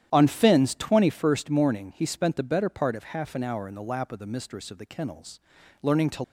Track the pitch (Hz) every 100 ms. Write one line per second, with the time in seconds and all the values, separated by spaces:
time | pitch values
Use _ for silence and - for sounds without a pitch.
0 | _ 147 147 - 220 147 131 - - 214
1 | 180 - 156 143 - 147 147 107 95 -
2 | 160 - 170 156 131 160 202 - 139 110
3 | - 160 151 135 123 113 98 101 107 127
4 | 127 104 104 123 - 104 - 92 104 -
5 | 147 85 - - _ _ - _ 143 151
6 | 156 - 131